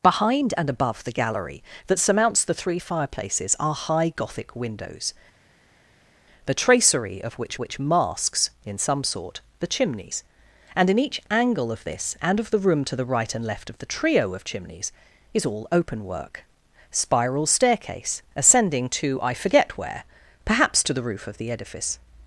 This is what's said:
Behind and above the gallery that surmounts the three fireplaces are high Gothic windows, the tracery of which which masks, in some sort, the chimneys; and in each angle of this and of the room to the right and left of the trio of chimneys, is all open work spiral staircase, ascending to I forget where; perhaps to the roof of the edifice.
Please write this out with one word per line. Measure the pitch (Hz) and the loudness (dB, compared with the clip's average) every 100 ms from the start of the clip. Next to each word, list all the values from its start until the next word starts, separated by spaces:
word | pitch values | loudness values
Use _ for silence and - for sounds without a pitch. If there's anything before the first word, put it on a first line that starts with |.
Behind | 180 - 214 277 262 - | 6 6 2 2 0 0
and | 147 | -2
above | 131 127 - | 0 -2 -2
the | - | -6
gallery | 120 113 104 76 71 - - | -2 -2 -2 -6 -12 -18 -20
that | - 185 | -2 2
surmounts | - 202 226 208 | 4 4 4 4
the | - | 2
three | 170 190 175 | 0 -2 -4
fireplaces | - 170 143 - 98 - - - | -2 -4 -2 -6 -6 -4 -2 0
are | 156 | 0
high | 147 - 160 165 | -2 0 2 2
Gothic | - 110 - - | -2 -6 -6 -10
windows, | 120 120 104 - - - - - _ _ _ _ _ _ _ _ _ _ - | -8 -6 -6 -12 -8 -8 -8 -20 _ _ _ _ _ _ _ _ _ _ -10
the | - | -4
tracery | - - 247 - 139 101 95 | 0 4 6 6 2 -4 -8
of | 117 | -8
which | - 117 | -8 -8
which | - 120 - | -6 -8 -4
masks, | 139 170 101 87 - - - _ 104 | 2 2 2 -2 -4 -2 -4 _ -12
in | 101 | -4
some | - 139 | -2 0
sort, | 131 95 87 - _ _ | -2 -6 -8 -14 _ _
the | 170 | -6
chimneys; | - 233 110 - - - _ _ _ - - | 0 0 -2 -8 -10 -10 _ _ _ -6 2
and | 185 | 4
in | 208 | 4
each | 285 - - | 2 -4 -2
angle | 220 247 220 117 | 2 2 0 -2
of | 110 | -4
this | - 76 - - | -6 -6 -8 -4
and | 170 208 | 0 0
of | 220 | 2
the | 214 | 2
room | 190 151 | 4 4
to | 135 127 | 2 -4
the | 123 | 0
right | 123 113 | 0 0
and | 117 | -4
left | 113 101 - | -4 -6 -10
of | - | -14
the | - | -10
trio | - 320 262 104 92 | -2 2 4 2 -4
of | |
chimneys, | - 104 87 85 - - _ _ _ | -8 -10 -10 -10 -10 -10 _ _ _
is | 220 | -2
all | 139 107 110 | -2 -4 0
open | 175 170 113 | 0 0 -6
work | 98 87 - - - _ _ _ - | -6 -8 -8 -16 -20 _ _ _ -8
spiral | - - 123 123 139 151 | -6 0 2 2 0 0
staircase, | - 247 226 - 87 - - _ - | 4 4 2 -2 -10 -8 -10 _ 4
ascending | 131 254 202 139 123 | 6 8 4 0 -2
to | - 143 131 | -2 -2 0
I | 123 | -2
forget | 127 190 285 - - | -2 4 4 4 -6
where; | - - - - - _ - | -10 -10 -14 -20 -20 _ -2
perhaps | 226 - - | 2 4 2
to | - | 0
the | 131 | -2
roof | 120 98 - | -2 -6 -10
of | - | -8
the | 113 | -6
edifice. | 113 101 80 - - - - | -6 -8 -8 -8 -8 -14 -20